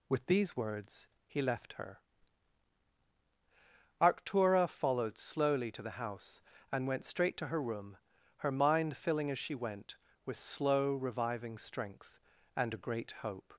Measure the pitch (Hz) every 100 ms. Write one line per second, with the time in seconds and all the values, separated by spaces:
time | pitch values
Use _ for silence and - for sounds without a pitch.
0 | _ 131 - 190 202 - 110 107 101 -
1 | - _ _ 147 131 117 - - 101 98
2 | _ _ _ _ _ _ _ _ _ _
3 | _ _ _ _ _ _ _ _ _ _
4 | 170 - - 196 185 185 175 - 143 123
5 | 113 - - 160 147 143 117 - 107 101
6 | 113 98 - - _ - _ 135 131 131
7 | - - 180 - 143 160 123 107 101 -
8 | _ _ _ _ 147 135 143 160 160 135
9 | - 151 147 131 - 131 117 101 - -
10 | _ _ - 123 - - 139 139 139 139
11 | 131 117 117 120 117 113 - - 104 98
12 | - - _ _ _ - 120 110 - 117
13 | - - 113 95 _